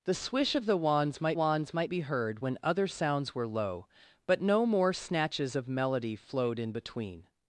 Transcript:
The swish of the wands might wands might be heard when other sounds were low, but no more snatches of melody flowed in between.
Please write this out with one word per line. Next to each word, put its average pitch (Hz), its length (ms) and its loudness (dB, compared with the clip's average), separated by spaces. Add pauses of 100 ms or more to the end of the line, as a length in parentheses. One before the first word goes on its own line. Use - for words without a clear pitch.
The 185 100 2
swish - 400 0
of 254 100 0
the 202 120 4
wands 147 440 2
might 160 160 0
wands 156 420 0
might 165 160 0
be 180 120 -2
heard 120 420 -2
when 131 200 -2
other 180 260 2
sounds 143 460 -2
were 120 120 -2
low, 104 400 -2 (400)
but 185 160 2
no 208 240 4
more 190 260 4
snatches 156 640 -2
of 131 140 -2
melody 127 480 -2
flowed 120 420 -2
in 113 140 -4
between. 104 560 -8 (220)